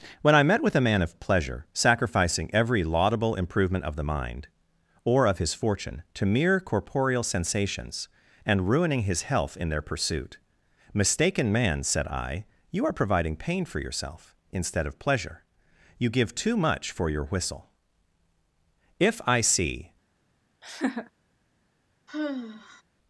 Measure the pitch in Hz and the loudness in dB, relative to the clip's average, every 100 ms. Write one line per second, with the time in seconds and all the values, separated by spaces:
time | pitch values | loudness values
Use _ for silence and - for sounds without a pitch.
0 | - - 151 151 143 233 277 - 123 104 | -20 2 6 8 6 4 2 2 4 4
1 | 82 - - 95 65 60 - - 123 120 | 2 -4 0 0 0 -8 -10 2 4 4
2 | 120 101 87 - 80 107 117 117 82 82 | 2 2 2 0 0 2 2 2 2 2
3 | 98 113 113 101 90 101 95 92 78 76 | 2 2 0 -2 -2 0 2 0 -4 -6
4 | 73 73 60 60 - _ _ _ _ _ | -4 -4 -6 -10 -16 _ _ _ _ _
5 | - 131 113 92 85 - 113 98 - - | 2 4 4 2 -2 -2 -2 -2 -6 -12
6 | - - 98 113 170 190 185 101 - 139 | -16 -2 0 2 2 0 0 -4 -2 -2
7 | 131 123 113 92 87 104 101 - 60 - | 0 0 -2 -2 -2 -2 -2 -4 -8 -10
8 | - _ _ _ - 98 92 139 175 135 | -12 _ _ _ 0 2 4 2 2 0
9 | 101 85 - 127 69 - 82 76 - 76 | 0 -2 -2 -2 -2 -4 -4 -4 -4 -6
10 | - 80 - - _ _ _ _ _ 104 | -4 -4 -6 -16 _ _ _ _ _ 0
11 | 101 - 165 196 123 110 113 71 65 - | 0 2 2 2 0 2 2 0 -2 -2
12 | 67 67 62 80 - _ _ 180 311 170 | -2 -6 -6 -8 -10 _ _ -4 -4 -2
13 | 104 90 80 78 - 180 175 - 67 - | 0 2 0 -4 -6 -6 -4 -6 -8 -8
14 | 69 82 - _ _ 95 85 87 73 - | -10 -14 -20 _ _ -6 -4 -4 -6 -6
15 | 143 135 - - _ _ _ _ _ _ | -2 -2 -4 -16 _ _ _ _ _ _
16 | 120 123 113 - 220 233 160 78 - - | 0 2 0 -2 -2 0 0 -2 -6 -4
17 | 85 73 73 95 - 71 _ _ _ _ | -2 -2 -2 -4 -4 -10 _ _ _ _
18 | _ _ _ _ _ _ _ _ _ _ | _ _ _ _ _ _ _ _ _ _
19 | 202 - - 123 113 - 80 62 - _ | 2 2 0 2 4 2 0 -4 -14 _
20 | _ _ _ _ _ _ - - 254 240 | _ _ _ _ _ _ -18 -4 -4 -4
21 | - _ _ _ _ _ _ _ _ _ | -12 _ _ _ _ _ _ _ _ _
22 | _ 302 302 262 226 220 - - _ _ | _ -6 -4 -6 -10 -16 -20 -20 _ _